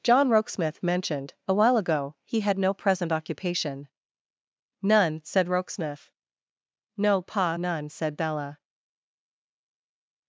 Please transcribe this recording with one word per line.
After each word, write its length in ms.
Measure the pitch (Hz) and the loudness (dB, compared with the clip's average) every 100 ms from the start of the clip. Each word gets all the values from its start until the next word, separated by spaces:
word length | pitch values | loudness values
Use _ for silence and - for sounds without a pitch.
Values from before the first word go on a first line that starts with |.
John 260 | - 254 269 | 4 4 4
Rokesmith 520 | 220 214 - 160 - | 2 0 -2 -2 -2
mentioned, 540 | 175 180 - 147 135 _ - | -2 -2 -2 -6 -6 _ -2
a 60 | |
while 240 | 190 226 247 | 2 4 4
ago, 380 | 170 151 139 - | 2 -2 -2 -10
he 140 | _ 226 | _ -2
had 180 | 202 190 | 0 0
no 160 | 190 | 0
present 380 | 196 202 185 165 | 0 0 0 0
occupation.' 760 | 160 - 151 180 175 151 139 143 _ _ _ _ _ _ _ _ _ | -2 -4 -6 -4 -4 -4 -8 -14 _ _ _ _ _ _ _ _ _
'None,' 400 | 196 214 170 156 | 2 4 2 -2
said 240 | - 196 175 | -2 0 2
Rokesmith. 640 | 180 185 - 156 147 - _ _ _ _ _ _ _ _ - | -2 -2 -6 -6 -6 -16 _ _ _ _ _ _ _ _ -2
'No, 240 | 208 196 | 2 2
Pa, 360 | 175 208 180 | 0 -2 0
none,' 360 | 170 180 160 151 | 0 -2 -4 -6
said 280 | - 156 151 | -4 -6 -2
Bella. 420 | 160 151 143 147 _ _ _ _ _ _ _ _ _ _ _ _ _ _ _ _ | -4 -2 -6 -12 _ _ _ _ _ _ _ _ _ _ _ _ _ _ _ _